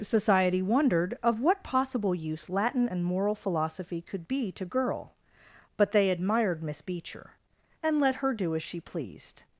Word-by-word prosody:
Society 195 -4 +3
wondered 195 - +2
of 235 -1 +2
what 370 +9 +3
possible 260 -7 0
use 155 -1 -6
Latin 240 +6 +1
and 180 -6 -3
moral 190 +4 +1
philosophy 170 -2 -3
could 170 0 -9
be 260 -8 -2
to 190 - -6
girl, 255 +7 -2 0.6
but 205 -1 +3
they 200 -3 +5
admired 185 -1 +1
Miss 150 -2 -6
Beecher, 180 -3 -8 0.5
and 315 -1 +2
let 265 -2 +3
her 270 -1 0
do 180 -7 -2
as 160 - -1
she 170 +2 -6
pleased. 150 - -10
195 Hz, 165 wpm, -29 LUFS, 175-240 Hz, 0.6 s, they